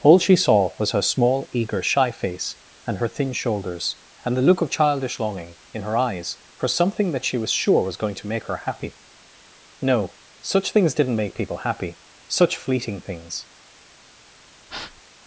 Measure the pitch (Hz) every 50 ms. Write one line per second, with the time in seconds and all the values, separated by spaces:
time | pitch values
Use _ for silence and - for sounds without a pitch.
0 | - 143 170 185 - - 190 - - - 110 101 95 90 - - 110 - - 104
1 | 92 - - 123 120 123 131 135 139 - - 120 113 107 - 95 90 - - 139
2 | 131 123 - - - 95 90 92 - - - - - - - - - - 107 95
3 | 117 110 - - 139 135 127 - - 123 107 101 95 95 87 85 - - - -
4 | - - - - - 127 127 127 127 160 185 180 165 139 - - 151 147 143 139
5 | 131 123 - - 113 107 101 92 85 85 85 - - - - 110 98 107 110 117
6 | 127 120 113 107 101 - - - - - - - - 123 - - 170 196 - -
7 | 202 185 151 127 - - - 120 110 - - - - 214 180 127 92 95 90 -
8 | 110 104 98 - - 104 110 113 - - 95 - - - 127 - - 80 - -
9 | - - - - - - - - - - - - - - - - 135 131 131 113
10 | 98 90 - - - - - - - - - 190 190 - - 220 190 156 - -
11 | 139 127 120 110 107 98 - - 104 - 87 - - 123 113 - 95 85 85 -
12 | - - - - - - - - 180 175 - - - - 131 123 - - 101 92
13 | - - 90 82 82 87 - - - - - - - - - - - - - -
14 | - - - - - - - - - - - - - - - - - - - -
15 | - - - - -